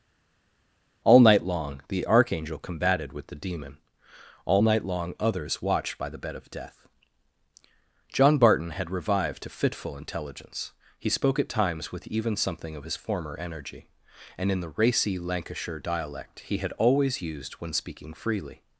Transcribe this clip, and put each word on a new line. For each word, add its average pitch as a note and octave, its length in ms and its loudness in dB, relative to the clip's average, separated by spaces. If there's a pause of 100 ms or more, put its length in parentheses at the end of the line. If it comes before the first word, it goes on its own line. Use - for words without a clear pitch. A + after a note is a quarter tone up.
(1040)
All A#2+ 140 12
night G#2+ 240 10
long, D2+ 460 -4
the F#2+ 160 -2
Archangel D#2+ 520 2
combated E2+ 540 -2
with D2 160 -10
the - 80 -10
Demon. D2 420 -8 (680)
All G2 180 4
night A2 240 2
long, F2+ 340 -4
others F#2 420 -2
watched F#2 360 -2
by C#2+ 120 -6
the D2 100 -12
bed D2 160 -8
of - 160 -14
Death. - 360 -12 (1200)
John C#3+ 300 4
Barton E2+ 340 4
had F2+ 200 -6
revived F2+ 520 -2
to - 60 -10
fitful - 480 -4
intelligence. - 760 -10 (260)
He A2 100 -4
spoke C#3 300 2
at C#3 100 0
times E2+ 420 0
with - 160 -10
even G#2+ 300 -2
something D#2+ 380 -4
of D2 80 -10
his D#2+ 140 -8
former E2 400 -4
energy; D#2+ 500 -10 (500)
and G2 140 0
in F#2 100 0
the E2 120 -8
racy G#2+ 440 2
Lancashire F2 600 -6
dialect D2+ 600 -6
he F#2+ 180 -4
had F2+ 140 -4
always C3+ 460 2
used D2+ 360 -8
when E2+ 180 -8
speaking D#2 400 -8
freely. F2+ 480 -6 (180)